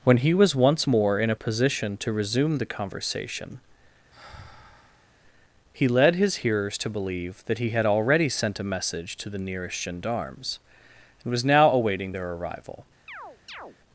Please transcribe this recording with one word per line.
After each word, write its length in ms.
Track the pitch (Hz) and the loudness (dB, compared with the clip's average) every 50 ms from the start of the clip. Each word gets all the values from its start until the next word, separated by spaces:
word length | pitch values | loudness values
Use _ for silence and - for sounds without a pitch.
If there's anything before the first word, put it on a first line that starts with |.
| - | 6
When 140 | 127 123 | 6 4
he 160 | 120 127 160 170 | 6 4 2 6
was 220 | 185 202 185 - | 6 6 4 6
once 340 | 131 123 139 151 - - | 6 6 6 6 4 2
more 320 | 143 123 110 104 101 101 101 | 2 4 4 4 4 2 2
in 100 | 110 113 | 2 0
a 60 | 110 | 0
position 640 | - - 120 110 110 123 139 - - 113 104 101 101 | -2 -2 -4 0 2 0 0 0 -2 -4 -6 -6 -4
to 140 | - 120 107 | -4 -4 -2
resume 460 | 107 104 101 113 123 143 160 156 135 | -2 -2 0 0 0 2 2 0 -2
the 80 | 117 | -4
conversation, 920 | - - - 104 95 - - - - - 104 101 - - - - - - 127 _ _ - _ _ - _ _ _ _ _ - - - - - - - - - - - - - _ _ _ _ _ _ _ _ _ - _ _ _ _ _ _ _ _ | -6 -6 -8 -6 -6 -6 -8 -8 -6 -6 -6 -6 -8 -8 -10 -10 -12 -14 -18 _ _ -20 _ _ -20 _ _ _ _ _ -20 -20 -20 -18 -18 -18 -20 -20 -20 -20 -20 -20 -20 _ _ _ _ _ _ _ _ _ -20 _ _ _ _ _ _ _ _
he 160 | _ - 143 | _ 0 0
led 280 | 127 120 123 135 165 175 | 2 4 6 6 6 4
his 220 | 180 202 196 - | 4 0 0 0
hearers 380 | - - 120 107 104 101 101 - - | -2 -2 -2 -2 0 -2 -4 -6 -6
to 100 | - 123 | -6 -6
believe 460 | 104 107 95 95 92 90 87 87 98 - - | -4 -4 -4 -4 -4 -4 -6 -8 -10 -12 -6
that 140 | - 113 110 | -6 -4 -2
he 100 | 120 113 | -2 -2
had 160 | 110 117 110 | 0 2 2
already 420 | 107 104 107 110 123 147 165 165 | 4 2 2 2 2 2 2 2
sent 300 | 131 - - - 107 98 | -2 -2 -2 -4 -4 -4
a 60 | - 101 | -4 -4
message 520 | 98 95 92 - - - 85 85 90 - | -4 -4 -4 -4 -6 -6 -8 -8 -10 -12
to 120 | - - 107 | -12 -10 -10
the 80 | 101 | -8
nearest 400 | 98 95 95 92 92 90 85 - - | -6 -6 -6 -6 -6 -8 -8 -8 -8
gendarmes 760 | - 95 87 87 80 107 120 107 80 69 65 65 65 - - - _ _ - - - - - - - _ _ _ - | -8 -8 -8 -6 -6 -4 -4 -4 -6 -8 -10 -10 -10 -10 -10 -10 _ _ -20 -20 -20 -20 -20 -20 -20 _ _ _ -6
and 60 | 120 | -4
was 140 | 120 120 120 | -2 0 2
now 260 | 139 143 151 156 151 | 4 6 8 8 8
awaiting 440 | 131 127 113 107 98 92 98 95 | 6 4 2 2 0 -2 -4 -6
their 200 | 92 95 90 87 | -6 -6 -6 -6
arrival. 540 | 87 85 87 82 - - - - - - - _ _ _ _ - 960 - 523 359 277 _ _ - - - - - - _ _ _ | -6 -6 -6 -8 -8 -10 -12 -16 -16 -16 -18 _ _ _ _ -20 -18 -16 -16 -18 -20 _ _ -18 -16 -16 -16 -18 -20 _ _ _